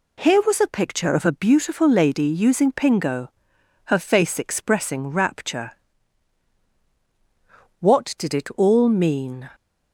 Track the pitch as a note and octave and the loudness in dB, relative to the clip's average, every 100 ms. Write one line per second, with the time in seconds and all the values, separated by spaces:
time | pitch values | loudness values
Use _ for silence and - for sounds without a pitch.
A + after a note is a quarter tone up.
0 | _ - D#4 G4+ G#4+ G4+ G#4 - F#3+ - | _ 0 2 4 2 0 -2 -2 -4 -2
1 | E3+ D3 - C#3+ G3+ D4 - - D#4+ G#3+ | 0 0 0 0 2 2 2 0 2 4
2 | D3+ C#3 D3 E3 A3+ B3+ C#4 - C#4+ A3 | 2 0 -4 0 0 2 -2 0 0 2
3 | D3+ B2+ B2+ _ _ _ _ _ - G3 | 0 -6 -10 _ _ _ _ _ -2 -2
4 | - G#3+ - - - - - G#3+ - C3+ | 2 2 2 -4 -6 -8 -2 -4 -2 -8
5 | C#3 E3 F#3+ - - B2 A#2 _ _ _ | -6 -4 -4 -4 -10 -10 -12 _ _ _
6 | _ _ _ _ _ _ _ _ _ _ | _ _ _ _ _ _ _ _ _ _
7 | _ _ _ _ _ - _ _ F3+ - | _ _ _ _ _ -20 _ _ 2 2
8 | - - D#3+ C#3+ - - G3 A3+ A#3+ G#3+ | 0 -10 -6 -6 -6 0 2 4 4 2
9 | E3+ C#3 C3 B2+ C3+ _ _ _ _ | 0 0 -6 -12 -16 _ _ _ _